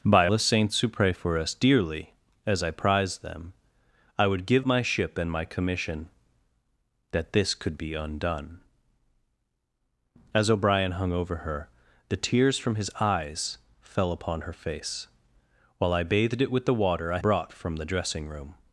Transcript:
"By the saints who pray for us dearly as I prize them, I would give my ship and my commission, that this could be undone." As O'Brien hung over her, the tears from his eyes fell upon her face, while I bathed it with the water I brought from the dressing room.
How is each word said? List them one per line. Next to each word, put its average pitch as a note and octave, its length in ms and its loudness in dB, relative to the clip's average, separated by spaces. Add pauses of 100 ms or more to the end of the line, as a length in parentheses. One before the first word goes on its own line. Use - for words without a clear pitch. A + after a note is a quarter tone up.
"By F#2+ 260 6
the G#2+ 100 4
saints G#2+ 420 2
who A#2+ 80 0
pray F#2+ 240 2
for E2 260 -2
us D#2+ 160 -4
dearly F#2 600 2 (300)
as G2 160 0
I E2 120 -2
prize G2 460 2
them, E2 340 -12 (680)
I G#2 80 6
would F#2+ 180 0
give C3 220 4
my B2+ 160 4
ship G2 360 -2
and E2+ 120 -2
my E2 160 -4
commission, F2 640 -4 (1000)
that E2+ 220 -4
this G2+ 200 2
could - 240 -6
be D#2 160 -8
undone." D#2 680 -6 (1700)
As G#2+ 160 2
O'Brien G2 440 2
hung F#2 180 -2
over F2 260 -2
her, D2+ 320 -8 (380)
the F#2+ 100 -2
tears B2+ 400 2
from A2+ 180 -2
his G#2 140 -6 (100)
eyes E2+ 600 -2 (200)
fell F#2 320 -2
upon E2 300 -4
her F2 120 -10
face, - 540 -10 (720)
while F2+ 160 2
I F2 100 0
bathed A2+ 380 2
it C3 100 0
with B2+ 140 -2
the C3 80 2
water F2 380 0
I F2 100 -2
brought G2 300 0
from E2 240 -6
the D#2 100 -6
dressing E2 420 -4
room. D2 280 -14 (160)